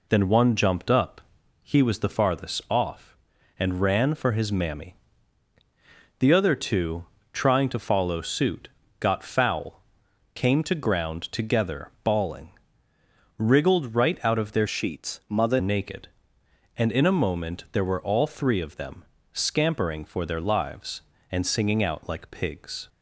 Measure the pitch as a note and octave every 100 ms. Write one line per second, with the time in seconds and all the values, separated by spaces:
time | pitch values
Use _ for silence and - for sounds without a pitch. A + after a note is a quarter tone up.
0 | _ G#2+ F#2+ A2+ B2 G#2+ G2+ F2+ - B2
1 | F2 - - _ _ _ - D3 B2 G2+
2 | - - G2+ E2+ - - - A#2+ F2+ -
3 | - _ _ _ _ _ F#2 F#2 F#2+ G2+
4 | C3+ D#3 C3 A2 G#2+ G2 E2+ D2 F2+ -
5 | _ _ _ _ _ _ _ _ _ -
6 | _ _ C3 F3 G3 C#3 - G2 E2 E2
7 | E2+ _ _ - C#3 C3 C3+ A#2 - G2+
8 | F2+ E2+ - - C3 - - _ _ _
9 | G2+ F#2 - - B2 D#2+ - - _ _
10 | _ _ _ - B2 C#3 D#3 E3 B2 F2+
11 | D#2+ E2 - - A2 A#2 F2+ D2 - _
12 | - G#2+ F#2 - - _ _ _ _ _
13 | _ _ _ - A2+ C3+ E3 F#3 B2+ A2+
14 | C3+ F#3 A2+ A2+ G#2+ A2+ G#2 - G2+ D2
15 | - - _ G#2+ A2+ B2+ F#2+ G2+ - -
16 | - _ _ _ _ _ _ - A2+ A2
17 | E3 F#3+ G#2 F2 E2 F2 - G#2 F#2 F#2
18 | G2 G#2+ D3 - C3+ G2+ D#2 - C#2 F#2
19 | - _ _ - - - D#3 D#3 F2 D#2
20 | D2+ F#2+ E2 E2 F2+ G#2+ C#2 - - -
21 | _ _ _ F#2 F2 - G#2 G#2+ F#2+ D#2
22 | - D#2+ - - F2 D2 - - - _